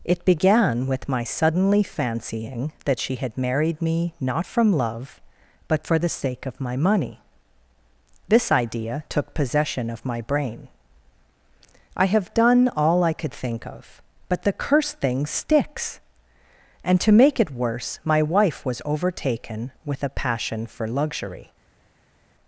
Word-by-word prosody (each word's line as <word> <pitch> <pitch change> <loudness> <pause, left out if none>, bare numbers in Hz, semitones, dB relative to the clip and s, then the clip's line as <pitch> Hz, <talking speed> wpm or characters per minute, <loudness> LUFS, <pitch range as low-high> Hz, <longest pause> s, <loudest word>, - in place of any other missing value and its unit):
It 175 0 -1
began 185 - +4
with 130 -1 -3
my 125 -3 -1
suddenly 180 - +2
fancying 115 - -5
that 135 -4 +1
she 130 - -3
had 125 -3 -6
married 145 +6 -1
me 165 +1 -1
not 140 +7 -1
from 230 -4 +3
love, 120 -4 -3 0.5
but 155 -1 0
for 165 - +3
the 175 +2 0
sake 130 -5 -4
of 130 - -8
my 125 -2 -4
money. 185 +6 0 1.0
This 235 +3 +4
idea 120 +3 0
took 145 - -3
possession 145 -4 -1
of 115 +2 -10
my 120 -2 -3
brain. 130 -1 -3 1.3
I 185 - +4
have 200 -1 +1
done 245 +2 +5
all 165 +4 +3
I 165 - +3
could 155 -1 -6
think 115 -3 -6
of, - - -15 0.3
but 180 - -1
the 200 - +2
cursed 295 +1 +1
thing 135 +1 0
sticks! 300 - 0 0.8
And 180 0 +3
to 215 - +5
make 265 +6 +8
it 225 -9 +2
worse 120 -2 -4
my 155 -1 +3
wife 175 +2 +2
was 125 -2 -3
overtaken 135 -7 -3
with 145 -2 -5
a 140 - 0
passion 115 -4 -3
for 115 -1 -7
luxury. 145 +6 -4
150 Hz, 145 wpm, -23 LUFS, 125-180 Hz, 1.3 s, make